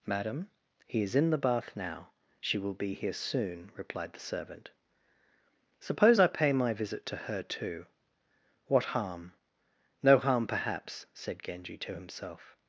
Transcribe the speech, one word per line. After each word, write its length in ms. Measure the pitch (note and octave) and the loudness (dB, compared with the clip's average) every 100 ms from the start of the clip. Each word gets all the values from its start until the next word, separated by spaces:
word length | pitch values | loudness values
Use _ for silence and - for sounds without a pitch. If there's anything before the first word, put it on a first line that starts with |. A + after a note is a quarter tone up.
"Madam, 440 | - G2+ G#2 C3+ G3 _ _ _ _ | -2 -2 -2 -4 -8 _ _ _ _
he 140 | A2+ | 0
is 140 | G2 | 2
in 140 | B2 E3 | 4 4
the 80 | D3+ | 2
bath 380 | C3 A#2+ - | 2 0 -2
now, 340 | G#2 F2+ D#2+ - _ _ _ | -8 -6 -8 -14 _ _ _
she 180 | - G#2 | -4 -2
will 160 | G2 | -2
be 200 | F#2+ G2+ | -4 -4
here 200 | F#2+ G#2 | -2 -4
soon," 580 | - - C3+ G2 F2 F#2 | -4 -2 -2 -2 -4 -12
replied 380 | - - F#2 E2+ | -14 -8 -6 -8
the 60 | - | -10
servant. 520 | - F2+ E2 E2+ - _ _ _ _ _ _ _ _ _ _ _ | -8 -8 -8 -12 -16 _ _ _ _ _ _ _ _ _ _ _
"Suppose 400 | - D3+ G#3+ A3+ | -6 6 8 8
I 80 | F3+ | 6
pay 260 | - D3+ | 4 2
my 200 | C3+ B2 | 4 2
visit 320 | G#2+ G#2+ A2 - | 0 -2 -4 -6
to 100 | G2+ | -8
her, 260 | - G2+ | -6 -6
too? 440 | - - G#2+ E2+ F2 _ _ _ _ _ _ _ _ | -6 -6 -6 -6 -12 _ _ _ _ _ _ _ _
What 200 | C#3 - | 2 2
harm! 480 | B2 G2 F2 F2+ _ _ _ _ _ _ _ | -2 -2 -6 -12 _ _ _ _ _ _ _
no 160 | C3+ C#3 | 6 8
harm, 280 | C#3 B2 A2 | 6 2 0
perhaps," 600 | G2+ A2+ F2 - - - | -2 -2 -4 -8 -14 -16
said 300 | - - F2 | -10 -8 -8
Genji 340 | - F2+ F2+ - | -8 -10 -10 -10
to 160 | - | -8
himself. 600 | F2 F2+ - F2+ E2+ - - | -8 -10 -10 -12 -12 -18 -20